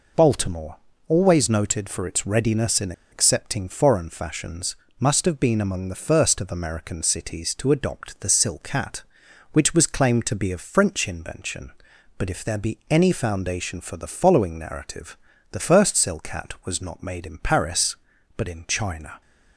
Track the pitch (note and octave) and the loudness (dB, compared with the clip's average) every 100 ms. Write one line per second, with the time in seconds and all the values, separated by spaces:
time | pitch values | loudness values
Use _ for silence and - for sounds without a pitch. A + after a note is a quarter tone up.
0 | _ - D#3 A#2+ - E2 D#2 - _ _ | _ 6 6 6 -2 -4 -10 -16 _ _
1 | _ E3 F#3+ E3 A#2 G#2+ G#2 G#2+ G2+ - | _ 4 6 6 4 2 2 -4 -6 -6
2 | F2+ - F#2+ A2 A2+ A2 A2+ - G2+ E2+ | -4 -4 0 0 2 0 0 -2 -4 -10
3 | _ - - B2 - A2 F#2 - D3 G2+ | _ 0 2 2 -2 -8 -6 2 4 4
4 | E2 - E2 - F#2+ E2+ - - _ _ | 0 -8 -8 -8 -10 -8 -8 -8 _ _
5 | B2+ - F3+ D3+ C3 A2 G2 F#2 F#2+ F#2 | 2 2 0 0 2 2 0 -2 -6 -8
6 | - D#3+ C3 - F#2 F2 E2 E2 - E2 | 2 4 4 0 -2 -6 -6 -8 -8 -4
7 | - D#2+ - E2 E2 - C3 C#3+ E2+ - | -2 -2 -6 -8 -8 -4 0 0 0 -6
8 | - - F#2+ - G#2+ - - C#3+ - - | -16 -8 0 0 0 -4 -4 -4 -4 -12
9 | - _ _ - _ D#3 D3+ E3 - - | -18 _ _ -20 _ 2 4 2 2 2
10 | C3 A#2+ - F#2+ G2 F2+ - - G3 - | 4 4 0 -4 -4 -4 0 2 2 0
11 | - E2+ E2 - - - C2+ - - _ | -6 -6 -12 -12 -12 -12 -14 -20 -20 _
12 | _ _ G2 F2+ - G#2+ A2 - _ D#3 | _ _ -6 -4 -4 -2 -4 -6 _ 4
13 | F#3 - A2+ G2 F2+ F2+ - F2+ - F2 | 4 2 0 -2 -2 -4 -6 -10 -10 -12
14 | - - F3+ E3 F2+ D#2+ D#2 C#2+ - - | -12 2 4 4 2 -4 -10 -12 -12 -14
15 | - - _ _ _ - - F3+ G3 - | -16 -20 _ _ _ -8 6 6 6 0
16 | - D#2 - D#2+ - - - E2+ F#2 - | -2 -4 -8 -10 -10 -12 -8 -6 -8 -10
17 | F#2 F2+ D#2+ E2 - D#3 D#2 E2+ - - | -10 -8 -10 -8 0 0 0 -2 -2 -4
18 | _ _ _ - F2+ E2 E2 - G#2 D#2+ | _ _ _ -8 -6 -8 -6 -4 -4 -6
19 | D2 - _ _ _ | -12 -18 _ _ _